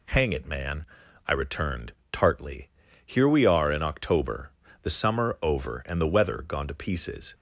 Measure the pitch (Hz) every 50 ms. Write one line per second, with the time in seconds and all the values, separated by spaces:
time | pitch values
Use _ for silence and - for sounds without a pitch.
0 | _ - - 135 131 113 82 - - - 73 69 65 67 76 78 82 _ - -
1 | - - _ _ _ - 76 69 67 67 - - 80 73 64 62 58 57 - _
2 | _ _ - - 101 85 - - - 69 - - - _ _ _ _ _ - _
3 | _ - - 123 131 143 151 151 123 98 87 80 76 73 76 76 80 76 71 -
4 | - - 92 78 67 58 53 55 67 - _ _ _ - - _ - - - -
5 | - 110 113 117 117 117 - _ - 80 73 67 64 60 58 64 64 - 87 85
6 | 80 78 82 104 104 71 55 - 69 - - 71 73 71 71 - - - 90 80
7 | - - - - - - - _